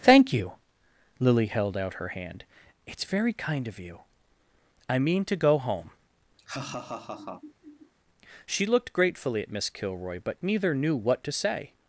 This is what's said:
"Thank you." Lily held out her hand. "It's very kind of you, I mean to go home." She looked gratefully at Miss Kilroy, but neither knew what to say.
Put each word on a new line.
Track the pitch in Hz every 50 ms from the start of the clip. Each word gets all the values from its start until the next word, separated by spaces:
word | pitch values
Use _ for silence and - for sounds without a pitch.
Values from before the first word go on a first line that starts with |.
"Thank | - - 262 277 262 269 -
you." | 120 92 92 - _ _ _ _ _ _ _ _ _ _ _ _ _
Lily | 127 127 120 117 110
held | 104 - 113 101 101 92
out | 98 95 92 -
her | - 90
hand. | 87 - 92 90 87 87 - - _ _ - - - _ _ _
"It's | - - - -
very | - 190 196 220 240 220
kind | - - 151 151 139 123
of | 113 95
you, | - 90 87 87 - - _ _ _ _ _ _ _ _ _ _ _ _ _ _ _ _
I | - 127
mean | 131 135 156 175 190 196
to | - 202
go | 170 156 147 151
home." | 143 123 123 101 87 82 - - _ _ _ _ _ _ _ _ _ _ - - 135 127 - - 123 123 - 120 110 - - 104 101 101 95 92 92 - 302 _ _ _ 302 - _ - _ _ _ _ _ _ _ - - - - -
She | - - - 196
looked | 208 240 247 - - _
gratefully | - 180 180 - - - 139 117 107 -
at | -
Miss | 104 104 - -
Kilroy, | _ - - 95 92 90 90 90 90 90 -
but | 117 - _
neither | - 190 214 214 196 180 147
knew | 135 143 160 156
what | 120 101 117 131 -
to | - 147
say. | 139 - - 202 220 - 101 - _ _ _